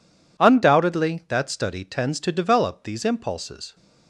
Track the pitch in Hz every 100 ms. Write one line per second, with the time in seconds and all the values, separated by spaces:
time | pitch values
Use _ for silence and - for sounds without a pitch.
0 | _ _ _ _ 190 254 156 151 175 165
1 | 160 165 _ 123 139 - 104 90 95 -
2 | 127 151 - 165 180 240 113 - - 107
3 | 220 233 123 87 - - - _ _ _